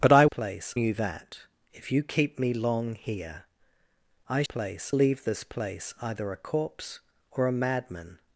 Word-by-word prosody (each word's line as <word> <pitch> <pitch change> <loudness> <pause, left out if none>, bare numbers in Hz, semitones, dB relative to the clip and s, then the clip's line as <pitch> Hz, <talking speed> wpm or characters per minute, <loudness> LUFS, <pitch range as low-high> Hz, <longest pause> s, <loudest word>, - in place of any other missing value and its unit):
But 130 - +8
I 140 +1 +13
place 115 -9 -1
you 115 -2 +2
that, 100 -6 -5 0.3
if - - -9
you 140 +2 +4
keep 150 -1 +1
me 125 -1 +2
long 115 0 -1
here, 95 -8 -8 0.8
I 135 +3 +2
place 110 -6 -5
leave 135 -1 +4
this 110 -4 -2
place - - -6
either 110 -4 -4
a - - -6
corpse 155 +7 -4 0.3
or 130 - +1
a 130 - +2
madman." 125 -9 -3
120 Hz, 160 wpm, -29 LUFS, 105-135 Hz, 0.8 s, I